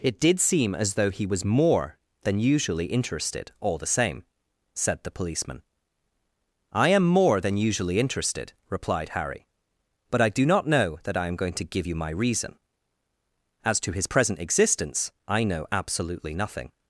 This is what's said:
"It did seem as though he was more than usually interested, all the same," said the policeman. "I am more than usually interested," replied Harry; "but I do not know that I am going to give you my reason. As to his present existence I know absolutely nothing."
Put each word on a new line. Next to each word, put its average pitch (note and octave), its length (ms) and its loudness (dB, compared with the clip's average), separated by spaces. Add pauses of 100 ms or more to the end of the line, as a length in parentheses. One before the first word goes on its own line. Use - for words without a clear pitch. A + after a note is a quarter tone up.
"It B2+ 180 0
did F3 200 6
seem B2 340 4
as G2 220 -2
though G2+ 160 2
he G2+ 160 -4
was F#2+ 180 -2
more A2 540 2 (240)
than G2+ 160 0
usually A2 480 0
interested, - 720 -4
all F#2+ 180 -2
the - 80 -10
same," G2 400 -2 (480)
said - 300 -2
the - 80 -8
policeman. D#2 500 -6 (1080)
"I B2 180 2
am G3 160 4
more F3 340 4
than G2 160 0
usually G2+ 440 0
interested," - 540 -4 (140)
replied F2 420 -4
Harry; D2+ 360 -6 (640)
"but A#2+ 100 0
I A2+ 100 6
do C3 140 0
not F3+ 220 2
know A2+ 380 0
that F#2+ 140 -4
I F2 100 -2
am F2 80 -2
going F2 180 -4
to - 200 -6
give F2 140 -2
you E2+ 120 -4
my D#2+ 140 -4
reason. A2 480 -2 (1040)
As A2 160 0
to G#2 100 -4
his F#2 160 -4
present A2+ 340 0
existence F2 760 0 (140)
I G#2+ 180 0
know F2 280 -2
absolutely F2 600 -4
nothing." D#2+ 380 -6 (180)